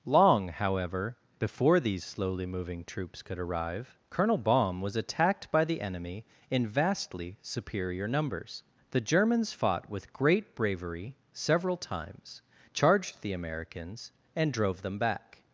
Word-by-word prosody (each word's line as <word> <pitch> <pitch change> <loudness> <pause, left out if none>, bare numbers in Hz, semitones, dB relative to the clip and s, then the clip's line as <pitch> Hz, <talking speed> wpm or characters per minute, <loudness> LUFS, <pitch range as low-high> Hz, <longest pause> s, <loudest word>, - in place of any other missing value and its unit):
Long, 130 - +7
however, 95 +4 -2 0.2
before 140 - +5
these 100 - -2
slowly 95 -2 -3
moving 90 -1 -6
troops 90 +1 -8
could 95 - -9
arrive 85 +7 -4
Colonel 210 +5 +3
Baum 95 - +3
was 100 +2 -4
attacked 165 - +1
by 160 0 +6
the 165 0 -2
enemy 90 +1 -7 0.3
in 125 -2 +2
vastly 105 - -1
superior 95 -1 -4
numbers. 145 +2 -3 0.3
The 130 - +2
Germans 215 - +3
fought - - 0
with 100 -2 -9
great 175 +10 +3
bravery 95 +1 -3 0.2
several 175 +4 +2
times - - -9 0.3
charged 195 -2 +4
the 105 - -3
Americans 85 +4 -8 0.2
and 160 -2 +1
drove 100 -6 0
them 100 0 -5
back. 115 0 -2
105 Hz, 135 wpm, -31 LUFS, 90-155 Hz, 0.3 s, Long